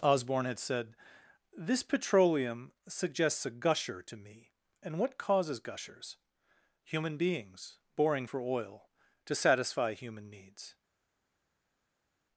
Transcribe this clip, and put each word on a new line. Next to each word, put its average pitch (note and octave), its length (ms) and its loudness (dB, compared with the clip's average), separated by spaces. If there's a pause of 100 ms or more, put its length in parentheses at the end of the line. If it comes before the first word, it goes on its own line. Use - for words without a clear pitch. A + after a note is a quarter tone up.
Osborne C3 460 4
had A#2+ 100 -4
said, A#2 380 -4 (580)
"This A#3+ 300 -2
petroleum C#3+ 880 2 (140)
suggests D#3+ 580 -2
a B2+ 60 -2
gusher A#2 500 0
to - 160 -14
me. G#2 340 -20 (300)
And D#3+ 160 -6
what B3 220 -2
causes E3+ 400 2
gushers? - 580 -14 (680)
Human D#3 320 -4
beings, C#3 640 -4 (160)
boring D3+ 300 2
for B2+ 180 -6
oil, A#2 480 -4 (360)
to D3+ 80 -2
satisfy B2+ 600 4
human G#2+ 360 -12
needs." G2 460 -20 (1600)